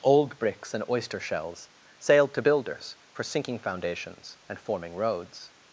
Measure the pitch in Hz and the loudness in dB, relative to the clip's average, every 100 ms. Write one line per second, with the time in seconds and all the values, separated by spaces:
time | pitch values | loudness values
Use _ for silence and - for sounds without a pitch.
0 | 131 143 143 - 110 - - 113 - 120 | 8 6 4 0 -2 -2 -8 -6 -2 -2
1 | 110 95 - 87 82 87 - _ - _ | -2 -8 -6 -6 -6 -12 -20 _ -20 _
2 | - 147 139 - 120 147 117 73 - - | 6 6 6 2 2 2 0 -10 -14 -18
3 | _ - 123 156 135 117 - 92 87 87 | _ -10 -6 -4 -4 -6 -6 -4 -4 -6
4 | 90 90 - - - 107 - 98 85 85 | -10 -16 -20 -20 -16 -12 -6 -6 -4 -4
5 | 113 92 90 - - _ _ | -2 -4 -8 -16 -20 _ _